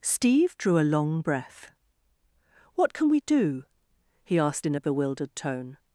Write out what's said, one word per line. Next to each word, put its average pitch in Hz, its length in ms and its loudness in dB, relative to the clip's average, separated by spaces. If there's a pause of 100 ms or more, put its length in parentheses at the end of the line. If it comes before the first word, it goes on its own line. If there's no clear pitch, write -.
Steve 277 560 2
drew 175 220 2
a - 20 4
long 151 400 0
breath. - 500 -6 (1040)
"What 359 200 0
can 311 160 0
we 302 120 2
do?" 160 440 0 (580)
he 175 160 0
asked 147 280 -2
in 147 100 0
a 143 60 -2
bewildered 139 540 -4
tone. 127 440 -8 (160)